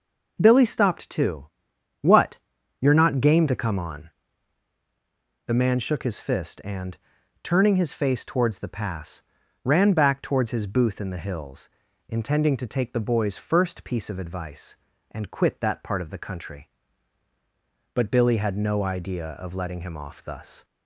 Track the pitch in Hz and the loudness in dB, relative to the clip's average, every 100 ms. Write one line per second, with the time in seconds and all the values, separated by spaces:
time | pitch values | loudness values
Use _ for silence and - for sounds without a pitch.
0 | _ _ _ - 208 254 247 - 202 - | _ _ _ 4 8 8 4 4 0 0
1 | - - 113 76 69 _ _ _ _ _ | -8 -2 0 -2 -12 _ _ _ _ _
2 | 151 202 - - _ _ _ _ 139 151 | 6 6 6 -6 _ _ _ _ 4 6
3 | 160 131 139 160 156 120 117 98 85 73 | 4 4 4 4 2 0 -2 -2 -4 -10
4 | 76 _ _ _ _ _ _ _ _ _ | -16 _ _ _ _ _ _ _ _ _
5 | _ _ _ _ - 120 127 127 - 151 | _ _ _ _ -2 0 2 0 -2 -2
6 | 127 - - 110 80 - 101 98 92 - | -2 -4 -2 -2 -2 -10 -8 -6 -6 -10
7 | _ _ _ _ - 175 208 190 170 - | _ _ _ _ 0 2 4 2 0 -2
8 | 139 127 - 131 120 104 90 - 101 82 | -2 -2 -2 0 0 -2 -10 -6 -6 -6
9 | 76 - _ _ _ _ 123 156 202 160 | -10 -18 _ _ _ _ 0 4 4 4
10 | 143 135 - 135 120 117 101 117 120 - | 4 2 0 0 0 -2 0 2 0 0
11 | 98 90 92 85 71 67 - _ _ _ | -6 -4 -4 -6 -8 -14 -18 _ _ _
12 | - 113 110 151 151 131 120 135 127 117 | -6 -4 -2 0 0 0 -2 -4 -2 -4
13 | 107 117 104 - - 170 180 - - 120 | 0 0 0 -4 0 0 0 -6 -6 -4
14 | - 92 85 87 78 73 - - _ _ | -4 -6 -6 -8 -10 -12 -16 -18 _ _
15 | _ 110 104 - 165 - 110 92 - 98 | _ -10 -10 0 -2 0 -4 -4 -4 -4
16 | 82 92 - 87 - 73 - _ _ _ | -4 -10 -8 -10 -10 -16 -18 _ _ _
17 | _ _ _ _ _ _ _ _ _ - | _ _ _ _ _ _ _ _ _ -4
18 | 110 127 120 113 104 98 107 104 95 92 | 2 2 4 2 0 -2 0 0 -2 -4
19 | 92 90 80 - 90 92 90 87 87 78 | -4 -6 -6 -8 -8 -6 -6 -6 -8 -8
20 | 71 - - 69 - - _ _ | -10 -12 -12 -12 -12 -14 _ _